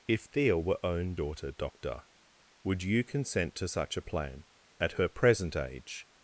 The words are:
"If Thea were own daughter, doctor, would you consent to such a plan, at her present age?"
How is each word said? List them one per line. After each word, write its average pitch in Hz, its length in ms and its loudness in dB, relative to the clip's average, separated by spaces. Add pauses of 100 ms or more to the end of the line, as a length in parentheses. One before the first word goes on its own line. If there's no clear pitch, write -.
"If 110 180 2
Thea 131 320 4
were 82 260 0
own 87 320 0
daughter, 73 380 -4
doctor, 69 520 -6 (600)
would 92 200 0
you 110 200 2
consent 107 520 -2
to 92 120 -4
such 78 300 -2
a 76 40 -4
plan, 73 440 -6 (340)
at - 140 0
her 90 140 2
present 104 480 2
age?" 65 520 -8 (160)